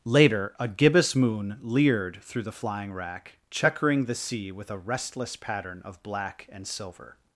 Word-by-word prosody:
Later 115 -6 +6
a 120 - -2
gibbous 150 - +6
moon 110 -5 +1
leered 115 -7 +2
through 120 - -6
the 110 0 -8
flying 100 -1 -6
wrack, 90 0 -10 0.2
checkering 150 -3 +3
the 120 0 -4
sea 115 -5 -5
with 105 +2 -13
a 100 - -7
restless 125 +4 -5
pattern 90 -2 -8
of 100 -4 -15
black 100 -2 -7
and 95 -1 -14
silver. 95 -6 -10
105 Hz, 165 wpm, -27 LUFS, 95-125 Hz, 0.2 s, Later